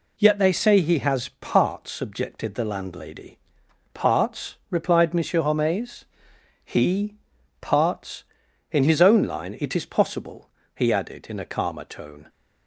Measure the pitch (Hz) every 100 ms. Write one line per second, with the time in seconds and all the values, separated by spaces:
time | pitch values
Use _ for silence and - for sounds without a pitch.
0 | _ _ 202 202 190 180 214 202 156 156
1 | 139 135 - _ - 196 113 85 - -
2 | 113 98 123 - 110 101 110 98 95 82
3 | 78 78 80 - _ _ _ _ _ -
4 | 131 117 226 - - - _ 170 175 170
5 | 170 170 160 170 147 151 156 185 240 -
6 | _ _ _ _ _ _ _ - 139 190
7 | 208 - _ _ _ _ - 147 165 -
8 | - - _ _ _ _ _ 151 139 147
9 | 180 226 101 80 90 113 147 170 - -
10 | 190 - 90 87 _ _ _ - 120 104
11 | 87 73 - 104 90 - 90 78 73 -
12 | 76 73 73 _ _ _